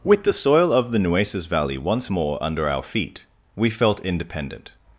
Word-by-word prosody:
With 205 +1 +5
the 200 -1 +3
soil 160 +5 +4
of 120 -1 +2
the 115 - +1
Nueces 95 0 +1
valley 70 -5 -2
once 105 - -2
more 80 -6 -2
under 80 -1 -2
our 70 -2 -2
feet - - -6 0.3
we 115 +2 +2
felt 110 -2 +1
independent. 85 -6 -7
95 Hz, 180 wpm, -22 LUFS, 80-120 Hz, 0.3 s, With